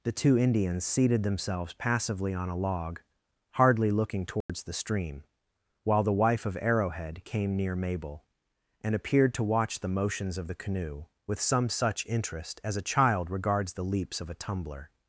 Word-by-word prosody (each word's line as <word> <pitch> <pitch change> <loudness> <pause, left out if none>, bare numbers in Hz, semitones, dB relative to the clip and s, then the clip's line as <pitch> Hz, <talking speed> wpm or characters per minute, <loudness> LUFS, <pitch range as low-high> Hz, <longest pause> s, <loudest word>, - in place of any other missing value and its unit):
The 115 - -1
two 135 +4 +5
Indians 105 -8 +2
seated 120 +1 +4
themselves 90 -3 -3
passively 110 -5 -1
on 90 -1 -4
a 90 - -5
log, 90 -3 -3 0.5
hardly 120 -5 +6
looking 105 -3 0
towards 90 -2 -6
the 85 - -10
stream, 80 -7 -4 0.6
while 105 -1 +3
the 105 - +3
wife 110 +2 +3
of 100 -4 -3
Arrowhead 95 -7 0
came 100 -3 -2
near 95 -2 -1
Mabel, 85 -5 -5 0.6
and 110 0 0
appeared 135 +4 +4
to 120 - -1
watch 110 +1 +1
the 95 - -4
motions 95 -1 -2
of 90 -3 -6
the 90 - -6
canoe 85 -7 -6 0.2
with 105 0 -3
some 125 -2 +3
such 115 0 0
interest 105 -8 -4
as 110 -1 -2
a 100 - -3
child 105 -5 +3
regards 95 0 -1
the 90 - -5
leaps 95 -1 -2
of 85 - -9
a 85 - -8
tumbler. 75 -6 -7
100 Hz, 175 wpm, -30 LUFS, 90-110 Hz, 0.6 s, hardly